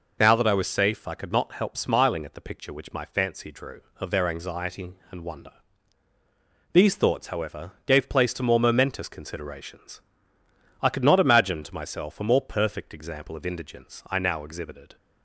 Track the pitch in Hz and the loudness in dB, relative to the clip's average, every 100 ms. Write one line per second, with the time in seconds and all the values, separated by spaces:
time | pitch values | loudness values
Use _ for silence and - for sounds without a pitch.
0 | _ _ 107 117 110 101 90 - 101 110 | _ _ 4 6 4 2 0 0 0 0
1 | - - 90 113 - - 113 - - 120 | -10 -10 -2 -2 -2 -6 -6 -6 0 2
2 | 131 87 73 - - - - 76 76 80 | 4 0 -6 -12 -14 -12 -10 -12 -10 -10
3 | 78 - 95 - 78 69 69 65 _ _ | -4 -2 -2 -4 -16 -14 -14 -14 _ _
4 | 92 98 87 82 87 85 90 - 90 90 | -2 0 0 -2 -6 -6 -6 -8 -12 -14
5 | _ 90 85 76 - _ _ _ _ _ | _ -10 -10 -12 -16 _ _ _ _ _
6 | _ _ _ _ _ _ _ 170 208 - | _ _ _ _ _ _ _ 6 6 4
7 | 101 80 - 87 80 78 85 _ - 135 | 0 0 -6 -6 -6 -8 -12 _ 2 2
8 | - 139 123 - 123 117 120 120 135 - | 4 2 2 0 2 4 4 4 0 -2
9 | 85 - 76 73 73 69 - - - - | -12 -12 -12 -10 -10 -10 -14 -18 -20 -20
10 | _ _ _ _ _ _ _ _ 131 143 | _ _ _ _ _ _ _ _ -2 4
11 | 127 185 151 117 104 80 76 82 78 - | 4 6 8 6 6 -4 -6 -10 -8 -8
12 | 76 - 107 131 - 107 107 - - 80 | -8 -6 2 2 2 -2 -2 -2 -12 -12
13 | 80 76 76 80 85 87 78 - - - | -10 -10 -10 -6 -6 -6 -8 -16 -18 -20
14 | - 95 92 82 76 82 78 - 71 - | -6 -4 -2 -4 -8 -10 -10 -12 -20 -20
15 | _ _ | _ _